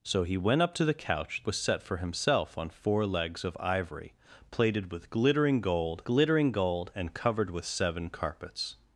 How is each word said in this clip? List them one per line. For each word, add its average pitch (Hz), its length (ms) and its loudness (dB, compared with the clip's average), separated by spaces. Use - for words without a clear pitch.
So 95 200 0
he 90 120 0
went 110 280 2
up 175 120 -2
to 165 100 0
the 151 100 2
couch - 500 -4
was - 160 -2
set - 220 0
for 92 160 -6
himself 87 580 0
on 82 140 -6
four 107 340 0
legs 85 400 -2
of 87 160 -6
ivory, 90 540 -4
plated 107 400 0
with 85 200 -10
glittering 139 500 4
gold 85 440 0
glittering 147 460 4
gold 90 440 0
and 87 180 -4
covered 110 360 0
with 87 160 -6
seven 85 440 -2
carpets. - 680 -8